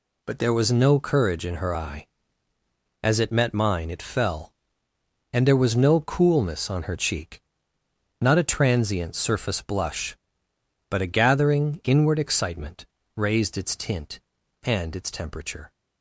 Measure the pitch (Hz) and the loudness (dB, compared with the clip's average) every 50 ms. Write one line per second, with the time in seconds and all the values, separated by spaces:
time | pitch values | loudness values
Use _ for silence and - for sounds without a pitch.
0 | _ _ _ _ _ - 120 - 117 117 117 113 110 104 120 120 127 139 147 139 | _ _ _ _ _ -10 -6 -2 0 2 2 2 2 2 4 4 6 6 4 4
1 | - - - 143 120 98 85 80 92 - 87 80 90 90 87 82 78 73 73 76 | 2 0 0 2 2 2 0 -2 -4 -6 -6 -4 -4 -4 -4 -4 -6 -8 -10 -14
2 | - _ _ _ _ _ _ _ _ _ _ _ _ _ _ _ _ _ _ _ | -16 _ _ _ _ _ _ _ _ _ _ _ _ _ _ _ _ _ _ _
3 | - 110 110 107 117 - 110 117 120 - - 104 110 107 95 85 80 80 87 - | 0 0 2 2 0 0 2 0 0 0 0 0 0 2 0 -2 -4 -6 -8 -10
4 | - - - 131 120 95 82 80 - _ _ _ _ _ _ _ _ _ _ _ | -12 -6 -2 -2 -2 0 -2 -6 -10 _ _ _ _ _ _ _ _ _ _ _
5 | _ _ _ _ _ _ - 123 127 139 139 131 127 117 113 120 131 143 160 160 | _ _ _ _ _ _ 0 2 4 4 4 4 4 2 4 4 4 6 4 4
6 | 147 - - - 180 175 170 147 104 85 78 - - - 98 87 80 - 87 - | 0 -4 0 2 4 4 4 2 0 0 -4 -6 -6 -6 -6 -6 -4 -6 -6 -4
7 | - - 98 80 78 _ - - _ _ _ _ _ _ _ _ _ _ _ _ | -4 -4 -4 -6 -8 _ -20 -20 _ _ _ _ _ _ _ _ _ _ _ _
8 | _ _ _ _ 120 127 147 170 170 - - - 143 127 123 123 117 101 101 90 | _ _ _ _ 2 4 4 4 2 0 0 2 2 4 4 2 2 0 -2 -4
9 | 85 80 - - - - 113 104 - - 98 - - - 101 95 87 76 - - | -4 -6 -6 -4 -2 -2 -2 -2 -2 -4 -6 -6 -6 -4 -2 -2 -2 -2 -4 -8
10 | - - - _ _ _ _ _ _ _ _ _ _ _ _ _ _ _ - 95 | -10 -10 -12 _ _ _ _ _ _ _ _ _ _ _ _ _ _ _ -4 -4
11 | 95 87 87 110 113 127 139 139 147 147 147 143 147 151 147 - - - 131 147 | -2 0 2 4 4 4 4 4 2 2 2 2 0 -2 -4 -4 0 2 4 4
12 | 151 151 156 151 147 - - - - 90 85 80 76 78 - - - _ _ _ | 4 4 2 0 -2 -2 -2 -2 -2 -4 -6 -8 -10 -10 -12 -16 -20 _ _ _
13 | _ _ _ 110 104 104 107 113 107 - - 101 92 - - - - - 104 82 | _ _ _ -2 0 2 2 2 0 0 -4 -6 -6 -6 -8 -8 -6 -6 -6 -6
14 | 76 _ - - _ _ _ _ _ _ _ _ - 127 117 95 85 80 80 92 | -6 _ -16 -20 _ _ _ _ _ _ _ _ -4 -2 -2 -2 -2 -6 -8 -8
15 | - - - - 87 73 - 78 73 - - 78 76 - _ _ _ _ _ _ | -10 -10 -8 -8 -10 -8 -10 -10 -12 -10 -12 -14 -16 -20 _ _ _ _ _ _